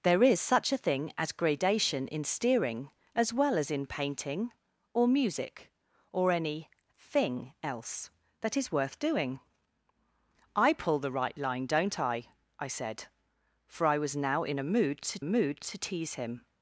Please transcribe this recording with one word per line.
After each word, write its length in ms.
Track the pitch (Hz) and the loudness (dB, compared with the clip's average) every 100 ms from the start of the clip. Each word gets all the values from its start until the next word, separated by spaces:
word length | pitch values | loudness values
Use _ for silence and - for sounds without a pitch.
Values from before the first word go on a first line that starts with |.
There 200 | 180 180 | 4 6
is 180 | 262 185 | 6 6
such 300 | - 254 - | 4 2 2
a 60 | 269 | -2
thing 360 | - 135 156 - | 0 0 -2 -4
as 160 | 160 | -6
gradation 720 | - 165 147 185 214 - 135 139 | 0 0 2 2 2 0 -2 -4
in 160 | 156 | -4
steering 680 | 147 - 240 254 135 117 143 _ _ | -4 -2 2 2 2 -4 -10 _ _
as 200 | - 233 | -2 0
well 240 | 233 285 196 | 2 2 2
as 120 | 143 | 0
in 160 | 143 139 | -2 -4
painting, 680 | - 143 139 143 151 240 _ _ _ _ | -4 -4 -4 -6 -4 -6 _ _ _ _
or 140 | - 240 | 2 4
music, 640 | 269 240 151 - - - _ _ _ _ | 4 2 -2 -8 -10 -20 _ _ _ _
or 200 | 185 185 | 2 2
any 380 | 175 160 151 160 _ _ _ | 2 0 -6 -12 _ _ _
thing 560 | - 285 185 123 131 _ | -2 0 0 -4 -8 _
else 480 | 147 120 - - - _ _ _ | -6 -6 -8 -12 -14 _ _ _
that 160 | 220 277 | -4 -2
is 160 | 247 | 0
worth 260 | 147 135 - | 0 0 -2
doing." 420 | 302 262 131 131 _ _ _ _ _ _ _ _ _ _ _ - | 0 0 -2 -6 _ _ _ _ _ _ _ _ _ _ _ 2
"I 160 | 247 | 4
pull 280 | 320 175 151 | 4 2 2
the 120 | 135 | 0
right 240 | 131 127 - | -2 -4 -2
line, 300 | 139 127 131 | -4 -2 0
don't 340 | 156 196 - | 2 2 0
I?" 300 | 131 117 120 _ _ - | -2 -2 -6 _ _ -12
I 100 | 139 | -10
said; 400 | - 117 110 - _ _ _ _ _ _ | -6 -6 -8 -14 _ _ _ _ _ _
for 180 | - 165 | 0 2
I 120 | 147 | 2
was 180 | 147 143 | 0 -2
now 280 | 139 147 | 0 0
in 140 | - 139 | 0 -4
a 60 | |
mood 380 | 139 226 139 143 | 0 2 2 0
to 180 | - - | -8 -6
mood 380 | 175 240 147 147 | -2 0 0 -2
to 180 | - 202 | -10 -10
tease 380 | - 170 160 - | -6 -6 -6 -6
him. 320 | 117 120 _ _ | -6 -8 _ _